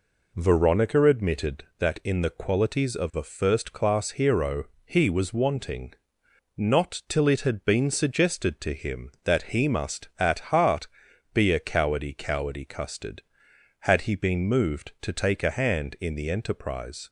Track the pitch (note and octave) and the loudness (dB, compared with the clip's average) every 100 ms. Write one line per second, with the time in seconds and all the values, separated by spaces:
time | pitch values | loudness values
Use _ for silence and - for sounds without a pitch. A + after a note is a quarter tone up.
0 | _ _ _ - F2+ E2+ E2 F2+ A2+ D3 | _ _ _ -2 2 6 6 4 2 4
1 | D3 C3 F#2+ D2+ D2+ C#2+ - _ E2+ - | 4 4 0 0 -4 -6 -16 _ -2 -2
2 | - F#2 E2 - - F#2+ A2 C3+ C3+ A#2+ | -2 0 0 -2 -2 0 0 0 -4 -4
3 | E2 D#2+ - - F#2+ A2 - - G#2+ G#2 | -4 -4 -8 -2 2 2 -2 -2 0 2
4 | - - C#3 G#2 C#2+ C#2+ - _ _ F3 | -2 -2 2 2 0 -4 -8 _ _ 2
5 | C3 E2+ F#2+ A2+ C3+ C#3 - B1+ B1+ - | 2 2 -2 0 -2 -2 -6 -8 -10 -16
6 | _ _ _ _ _ - G#2 C#3 F#3 - | _ _ _ _ _ -2 2 2 2 -8
7 | _ D#3 D3 C#3+ C3+ A2 - A2 C#3 - | _ 2 4 2 0 0 2 2 2 0
8 | D3 - F3 - F#2 D2+ D#2 C#2 D2 B1+ | 0 2 0 2 -4 -2 -6 -6 -6 -8
9 | B1+ _ - E2 - A2+ D3 G2+ C2+ - | -10 _ 0 0 2 0 0 0 -2 -8
10 | - - F2 D#2 - D#3+ D#3+ D2+ - - | -14 -2 0 0 0 2 2 0 -6 -20
11 | _ _ _ A#2 G2+ D#2+ - E2+ D2+ D2 | _ _ _ 2 2 2 0 0 0 -2
12 | C#2+ C#2+ - D2 C#2+ C#2 C2+ - C#2+ - | -6 -8 -4 -4 -4 -8 -10 -8 -8 -8
13 | G#1 - _ _ _ _ _ _ - F#2 | -12 -12 _ _ _ _ _ _ 2 2
14 | - G2+ F#2+ F2+ F#2 B2+ F2+ C#2+ - _ | 2 -2 0 0 2 2 0 -2 -10 _
15 | - - G2+ G2 E2 - C3 E2 C#2+ - | -8 -2 -2 0 -2 0 0 0 -4 -6
16 | F2 D2+ D2+ G2 - - - C2 A#1+ - | -6 -4 -2 -4 -4 -6 -6 -8 -10 -14
17 | - | -16